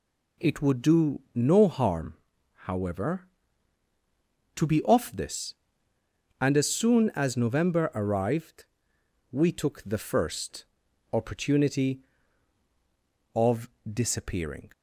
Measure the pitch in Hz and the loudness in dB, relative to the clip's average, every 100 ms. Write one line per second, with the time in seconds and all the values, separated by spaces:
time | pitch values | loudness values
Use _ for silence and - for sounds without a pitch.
0 | _ _ _ _ 156 - 143 127 147 165 | _ _ _ _ -4 0 -2 2 4 4
1 | 151 - _ 120 123 190 202 - 113 82 | 2 -4 _ -2 4 6 4 2 0 0
2 | 69 - _ _ _ _ - 92 92 87 | -8 -14 _ _ _ _ -6 -4 -4 -4
3 | 117 180 _ _ _ _ _ _ _ _ | -6 -6 _ _ _ _ _ _ _ _
4 | _ _ _ _ _ - 151 156 - 240 | _ _ _ _ _ -4 0 0 4 2
5 | - 98 71 - - _ _ _ _ _ | 2 -10 -8 -8 -12 _ _ _ _ _
6 | _ _ _ _ 131 143 139 - 226 240 | _ _ _ _ 2 2 2 0 2 4
7 | 220 - 139 120 117 139 180 165 160 107 | 2 0 -2 0 0 2 0 0 -2 -2
8 | 104 98 98 160 - - - _ _ _ | 0 0 0 -2 -6 -20 -20 _ _ _
9 | _ _ _ 123 170 - 147 - 98 104 | _ _ _ 0 0 2 -4 -4 -6 -6
10 | - 127 80 - - - _ _ _ _ | -2 -2 -2 -6 -12 -14 _ _ _ _
11 | _ 117 - 104 - 143 143 - 131 131 | _ -4 -4 -8 0 2 2 0 -2 -4
12 | _ _ _ _ _ _ _ _ _ _ | _ _ _ _ _ _ _ _ _ _
13 | _ _ _ 113 117 113 117 _ 113 107 | _ _ _ 0 2 0 -6 _ -10 -4
14 | 117 - - 95 78 67 - _ | -4 -4 -6 -6 -6 -10 -16 _